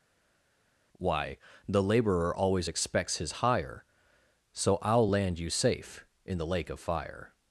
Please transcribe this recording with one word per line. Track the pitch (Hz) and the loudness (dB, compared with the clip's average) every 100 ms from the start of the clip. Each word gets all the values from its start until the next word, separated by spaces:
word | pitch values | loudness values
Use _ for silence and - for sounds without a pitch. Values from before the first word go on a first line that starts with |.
| _ _ _ _ _ _ _ _ _ | _ _ _ _ _ _ _ _ _
Why, | _ 90 78 69 69 - - - | _ -2 0 -4 -8 -18 -16 0
the | 98 | 2
laborer | 98 113 107 90 85 | 4 4 4 2 0
always | - 95 95 85 | 2 2 2 0
expects | - - 98 87 - | -4 -2 -2 -2 -6
his | 78 - | -6 0
hire, | 120 117 65 57 _ _ _ _ _ _ _ | 0 2 -2 -12 _ _ _ _ _ _ _
So | - - 98 | -2 2 2
I'll | 104 117 107 | 2 4 4
land | 101 98 82 | 2 2 -2
you | 85 | -4
safe | - 123 92 - - - _ | 0 0 0 -6 -18 -20 _
in | - 90 | -8 -4
the | 80 | -2
lake | 90 78 | -2 -4
of | 67 | -6
fire. | - 80 - - - _ _ | -4 -4 -4 -14 -18 _ _